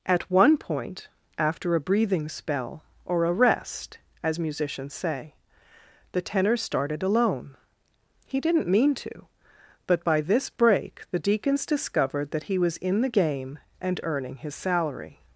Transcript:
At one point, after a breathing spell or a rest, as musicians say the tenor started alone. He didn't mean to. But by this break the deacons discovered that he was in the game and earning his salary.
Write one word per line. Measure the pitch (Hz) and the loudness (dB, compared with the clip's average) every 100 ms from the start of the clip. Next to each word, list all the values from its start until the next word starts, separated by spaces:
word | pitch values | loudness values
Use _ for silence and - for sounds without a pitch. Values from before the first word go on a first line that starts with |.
At | - 180 - | 2 0 2
one | 185 240 302 | 6 6 4
point, | - 143 117 180 - _ _ - | 0 -4 -4 -10 -18 _ _ -2
after | 156 156 175 170 | -2 0 0 0
a | |
breathing | 147 202 214 180 151 | 2 2 2 0 -2
spell | - - 143 120 151 _ _ | -8 -4 -4 -4 -10 _ _
or | - 175 170 | -4 0 0
a | |
rest, | 180 240 - - - - - _ _ | 4 4 4 -4 -14 -14 -18 _ _
as | 165 160 | -4 -2
musicians | 160 143 147 - 139 | -4 -2 -4 -4 -10
say | - 170 139 151 _ _ _ _ - - _ _ | -4 -4 -4 -8 _ _ _ _ -20 -20 _ _
the | 180 | -4
tenor | - 196 196 233 | 0 0 2 0
started | - 135 143 151 | 0 -2 -2 -2
alone. | 190 220 233 131 143 135 _ _ _ _ _ _ _ | 0 2 2 0 -6 -18 _ _ _ _ _ _ _
He | 262 | -2
didn't | 320 339 - | 2 2 4
mean | 196 285 | 4 4
to. | 269 - - - _ _ _ - _ - | 0 -6 -12 -18 _ _ _ -20 _ -2
But | 170 | 0
by | - 156 | 2 0
this | 151 233 - | 2 0 0
break | - 233 165 - - - | 2 4 4 0 -16 -6
the | 175 | -2
deacons | 202 208 277 277 - | 0 0 0 -2 0
discovered | 294 - 165 131 143 147 | -4 0 0 0 0 -4
that | 151 | -6
he | - 185 | -2 0
was | 175 165 | 0 0
in | 185 202 | -2 0
the | 254 | 2
game | 214 160 139 131 147 _ _ | 2 2 -2 -6 -12 _ _
and | 180 180 | -4 -2
earning | 165 147 131 131 | -2 -4 -4 -8
his | 156 | -10
salary. | - 190 175 160 127 80 - _ | -6 -2 0 -2 -4 -10 -14 _